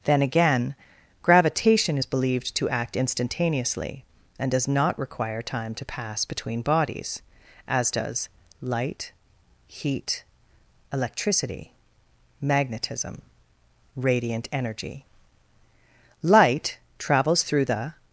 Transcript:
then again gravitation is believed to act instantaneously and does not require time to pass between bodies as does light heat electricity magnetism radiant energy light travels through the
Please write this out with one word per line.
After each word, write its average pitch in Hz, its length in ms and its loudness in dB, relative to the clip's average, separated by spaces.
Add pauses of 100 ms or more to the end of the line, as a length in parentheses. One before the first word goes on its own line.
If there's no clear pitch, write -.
then 147 160 4
again 139 540 2 (480)
gravitation 175 760 6
is 131 80 0
believed 127 500 0
to - 140 0
act 120 260 -4
instantaneously 127 1080 -2 (340)
and 131 100 0
does 127 200 0
not 143 280 2
require 113 440 -6
time 113 340 -6
to - 100 -10
pass 110 380 -8
between - 380 -6
bodies - 580 -2 (480)
as 127 240 0
does 113 380 -6 (320)
light 127 500 -6 (560)
heat - 560 -6 (720)
electricity 131 800 -4 (680)
magnetism 139 800 -2 (760)
radiant 120 560 0
energy 127 520 -6 (1300)
light 156 420 4 (200)
travels 143 460 2
through 143 220 2
the 123 340 -4 (140)